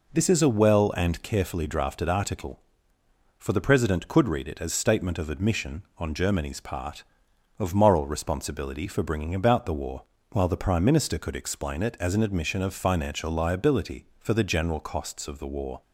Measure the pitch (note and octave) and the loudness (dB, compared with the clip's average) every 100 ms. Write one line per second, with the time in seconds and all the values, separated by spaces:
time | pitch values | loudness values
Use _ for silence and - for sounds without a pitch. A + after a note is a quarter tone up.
0 | _ D#3 - E3+ D3+ G#2 G#2+ G#2 G#2 - | _ 0 4 4 4 6 6 6 4 2
1 | F2 D#2+ - G#2+ F2+ F2 D2+ D#2 C#2+ - | 0 0 -2 0 0 -2 -2 -2 -2 -2
2 | E2 F#2+ G2 - C#2+ B1+ _ _ _ _ | -2 0 -2 -6 -8 -14 _ _ _ _
3 | _ _ _ _ - G2+ - C3+ A#2 F2+ | _ _ _ _ -2 0 4 4 4 2
4 | - E3 B2 D2 C2+ - E2+ - - G#2+ | 4 2 4 -2 -6 -8 -6 0 2 2
5 | F2 E2+ D#2 D2+ G#2 G#2 - C#2+ - - | 0 -4 -4 0 0 0 -6 -12 -14 -8
6 | E2 D2+ F#2 F#2+ C#2+ C2+ - C#2 C#2 - | -6 0 0 0 -2 -10 -10 -8 -8 -12
7 | - _ _ _ _ - F#2+ G2+ G#2 E2+ | -20 _ _ _ _ -6 -2 6 6 6
8 | C#2+ D2 - D2+ - C#2+ C#2 C#2 G2+ - | 2 -6 -4 -4 -6 -8 -8 -6 -6 -4
9 | D#2+ D2+ D#2+ F#2+ A#2 A#2+ - D2+ C2 C2 | -4 -4 -4 0 2 2 0 -6 -6 -10
10 | - _ _ - F2+ F2 G2+ F2 G2+ D#3 | -16 _ _ 0 0 0 0 2 4 2
11 | - D#2+ - C#2 - - C#2+ C#2+ A2+ - | 0 -6 -6 -8 -10 -6 -6 -4 -6 -4
12 | F2+ G#2 A2 F#2+ D2+ G2 F#2+ - F#2+ F2+ | -2 0 0 -2 -2 -2 -4 -2 0 0
13 | C#2+ D2+ D#2+ D#2+ E2 F#2 D3 B2+ E2 B1+ | -2 -6 -4 -2 -2 0 0 0 -4 -12
14 | _ _ - A2 G2 E2 E2 D#2 - D#2+ | _ _ -2 0 0 0 0 -4 -6 -8
15 | - - - C#2+ C#2+ C#2 C2+ B1+ _ | -8 -12 -12 -10 -8 -6 -8 -10 _